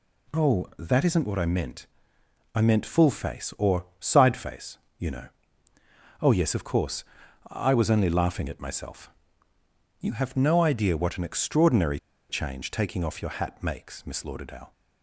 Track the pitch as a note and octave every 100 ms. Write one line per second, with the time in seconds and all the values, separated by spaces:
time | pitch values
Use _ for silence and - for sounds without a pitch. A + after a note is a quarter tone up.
0 | _ _ _ D#3+ D3+ G2 - - E2 B2+
1 | F3+ E3 A#2 G2 E2+ F2+ C2+ - - _
2 | _ _ _ _ _ A2 A2+ A2 - -
3 | D#3+ - D#2 A#1+ - - G2+ F2+ - _
4 | - D3+ C3 - - A#1+ - - _ _
5 | E2+ B1 C2 _ _ _ _ _ _ _
6 | - - D3 G2 D#2+ G#2+ - A#2+ D2 -
7 | - - - _ - - A#2+ B2+ G#2 A2
8 | F#2 E2+ F2 - D2 - C#2 - C#2 -
9 | - _ _ _ _ _ _ _ _ _
10 | - A2 C3 C3 C#3 E3+ E3 A#2+ G2+ D#2+
11 | E2+ - F2 - - D3+ E3 A#2+ D#2+ C#2+
12 | _ _ _ - D2 C2 - - G#2+ F#2
13 | E2 - D#2+ - F2 - E2+ C#2 - -
14 | - C2+ D2 C2+ C#2 B1+ B1+ _ _ _